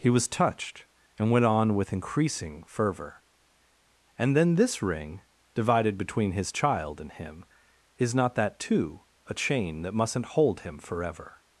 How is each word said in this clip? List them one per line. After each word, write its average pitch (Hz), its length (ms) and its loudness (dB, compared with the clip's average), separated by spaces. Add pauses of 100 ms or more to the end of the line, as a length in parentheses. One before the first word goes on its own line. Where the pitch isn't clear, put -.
He 127 80 4
was 120 180 4
touched, - 600 -2 (320)
and 110 100 2
went 120 160 6
on 110 300 4
with 98 180 0
increasing 90 680 -4
fervor: 90 580 -4 (960)
"And 131 180 2
then 170 200 4
this 240 260 2
ring 85 400 -4 (320)
divided 113 420 2
between 101 360 -2
his 92 200 -4
child 82 480 -2
and 76 120 -12
him, 80 340 -14 (540)
is 120 160 0
not 127 180 2
that 104 240 0
too 92 460 -2 (240)
a - 80 -6
chain 87 480 -2
that 95 100 -6
mustn't 113 400 -2
hold 139 280 2
him 80 180 -10
forever? - 640 -8 (160)